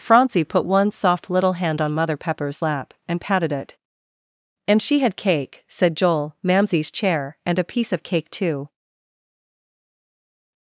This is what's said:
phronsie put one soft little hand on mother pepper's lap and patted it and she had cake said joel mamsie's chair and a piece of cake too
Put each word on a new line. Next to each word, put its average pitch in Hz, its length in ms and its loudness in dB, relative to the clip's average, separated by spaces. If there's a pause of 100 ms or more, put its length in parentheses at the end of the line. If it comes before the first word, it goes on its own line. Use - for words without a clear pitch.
phronsie 233 420 4
put 165 220 0
one 196 240 2
soft 180 400 -2
little 185 240 2
hand 170 260 -2
on 151 120 -2
mother 156 260 -2
pepper's 147 460 -6
lap 151 320 -4 (120)
and 170 140 -4
patted 175 320 -2
it 139 240 -8 (920)
and 214 160 4
she 285 180 2
had 240 180 0
cake 156 500 -2
said 170 300 0
joel 151 440 0
mamsie's 180 480 2
chair 151 560 -2
and 175 140 0
a 175 60 -2
piece - 260 -4
of 180 100 -2
cake - 300 -4
too 147 380 -4 (1900)